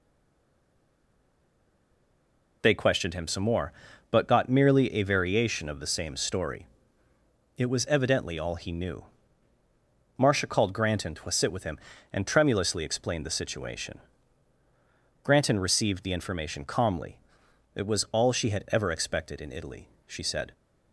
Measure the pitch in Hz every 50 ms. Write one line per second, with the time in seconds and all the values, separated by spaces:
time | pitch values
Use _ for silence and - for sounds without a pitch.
0 | _ _ _ _ _ _ _ _ _ _ _ _ _ _ _ _ _ _ _ _
1 | _ _ _ _ _ _ _ _ _ _ _ _ _ _ _ _ _ _ _ _
2 | _ _ _ _ _ _ _ _ _ _ _ _ - 113 101 - - 104 90 -
3 | - 92 87 90 82 - - 92 98 113 120 95 71 - - - - - - -
4 | _ _ - 113 - - 120 113 92 - 127 135 139 139 135 135 131 - - 107
5 | 101 92 101 95 90 90 95 113 120 110 - - 80 76 73 73 71 - - -
6 | 85 78 67 - - - - 95 87 71 60 50 - - _ _ _ _ _ _
7 | _ _ _ _ _ _ _ _ _ _ _ - 123 123 131 123 120 - 147 143
8 | 127 123 135 123 - 87 85 76 78 87 85 85 - 90 82 85 90 90 67 -
9 | - - _ _ _ _ _ _ _ _ _ _ _ _ _ _ _ _ _ _
10 | _ _ _ - 127 143 139 - - - - 139 113 92 98 110 110 110 110 98
11 | - - 82 - - 87 - - 143 113 85 92 - 80 76 - - - - -
12 | - _ - 98 98 - - 156 151 147 117 98 87 - - 87 80 - - -
13 | - 104 87 82 73 78 - - - - - 73 64 60 58 - - - - -
14 | - _ _ _ _ _ _ _ _ _ _ _ _ _ _ _ _ _ _ _
15 | _ _ _ _ _ - 143 147 139 - 120 101 92 95 - - 113 104 98 92
16 | - 95 90 87 - - 95 85 78 76 - 73 71 - - - 120 110 90 78
17 | 55 50 - _ _ _ _ _ _ _ _ _ _ _ _ - 104 101 110 101
18 | - _ - 110 117 127 127 - - 113 101 95 - - - 113 104 87 82 80
19 | - - - 80 78 - 76 71 76 76 - 82 82 71 62 - - _ _ _
20 | _ _ - - 87 - - 78 65 - _ _ _ _ _ _ _ _